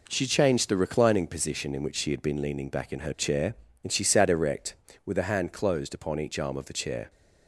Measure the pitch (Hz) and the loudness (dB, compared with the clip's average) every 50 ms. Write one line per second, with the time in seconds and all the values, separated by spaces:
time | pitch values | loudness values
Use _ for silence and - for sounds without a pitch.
0 | _ - - - 139 120 - - 147 135 127 117 - - 107 92 92 - - 127 | _ -8 -4 -4 -2 0 4 4 6 6 6 4 2 0 2 2 2 2 4 4
1 | 117 113 107 98 85 80 - 80 - 78 71 - - 73 69 69 73 69 - - | 6 6 6 4 0 -2 -4 -6 -4 -4 -4 -6 -6 -6 -4 -4 -4 -4 -4 -4
2 | - 78 71 64 - 76 71 73 71 73 71 69 69 69 - 69 67 - - 67 | -2 -2 -4 -2 -2 -2 -2 -2 -2 -4 -4 -6 -6 -4 -4 -6 -6 -6 -8 -8
3 | 73 76 - - - - 76 71 76 101 117 - - _ _ _ - 92 - - | -6 -8 -6 -4 -2 0 0 0 0 -2 -4 -8 -18 _ _ _ -8 -6 -4 -2
4 | 98 - - 107 98 90 87 80 80 73 67 - _ - - _ _ - - _ | 0 4 6 6 8 6 6 4 2 0 -2 -4 _ -14 -16 _ _ -20 -20 _
5 | _ - 95 90 87 98 110 95 87 82 - - - 101 87 76 69 - - - | _ -4 -2 -2 -2 0 -2 -2 -2 -4 -4 -2 -2 0 0 0 -4 -6 -10 -10
6 | - 80 76 78 76 - - - 76 69 65 69 67 - 71 - - 73 64 58 | -6 -4 -4 -4 -4 -4 -4 -4 -4 -4 -4 -6 -10 -8 -10 -8 -6 -6 -6 -6
7 | 55 - _ _ _ _ _ _ _ | -8 -10 _ _ _ _ _ _ _